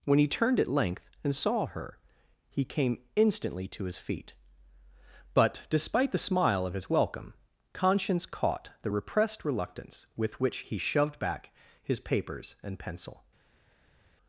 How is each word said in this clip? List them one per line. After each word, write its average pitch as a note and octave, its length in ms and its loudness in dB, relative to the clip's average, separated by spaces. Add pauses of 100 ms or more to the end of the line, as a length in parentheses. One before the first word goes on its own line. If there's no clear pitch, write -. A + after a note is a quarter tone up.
When C#3+ 120 6
he D3 100 6
turned A#3 320 2
at - 80 2
length A2 400 0 (160)
and C#3+ 120 2
saw G#3 320 0
her, - 320 -10 (500)
he C#3 160 -2
came B2+ 380 0 (120)
instantly F#2+ 540 2
to - 140 -8
his F#2 140 -4
feet, - 360 -6 (1000)
but - 360 4
despite B3+ 420 0
the - 60 -2
smile B2+ 480 2
of F2+ 80 -4
his F#2+ 160 -6
welcome, C3+ 460 0 (360)
Conscience F#3 540 0
caught - 460 -2 (100)
the G#2+ 100 -2
repressed G#3 540 0
reluctance - 720 -6
with A2 240 -2
which B2+ 200 0
he - 180 -6
shoved D3 420 0
back F2+ 320 -4 (320)
his C3 160 0
papers E2 640 -4
and F#2+ 160 -8
pencil. - 460 -10 (1040)